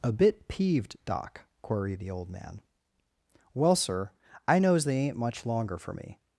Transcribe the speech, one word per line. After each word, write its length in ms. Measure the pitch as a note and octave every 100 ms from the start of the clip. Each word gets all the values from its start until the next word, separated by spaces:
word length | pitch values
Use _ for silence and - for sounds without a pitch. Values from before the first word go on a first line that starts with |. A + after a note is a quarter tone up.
"A 80 | B2+
bit 360 | G#2+ G3+ - -
peeved, 480 | - F#3+ D3+ G2 -
doc?" 360 | - F#2 - - _ _
queried 380 | - G#2+ G2 F#2+
the 100 | F#2
old 200 | F2+ F2+
man. 320 | F#2+ - G2 _ _ _ _ _ _ _ _ _
"Well, 220 | B2 D#3+
sir, 360 | F3+ - F#2 F#2+ _ _ - -
I 120 | F3
knows 260 | F#3+ E3+
they 120 | D3 C3
ain't 200 | C#3+ A#2+
much 280 | A#2+ -
longer 320 | A#2 A2+ A2 F2+
for 160 | -
me. 280 | - - - _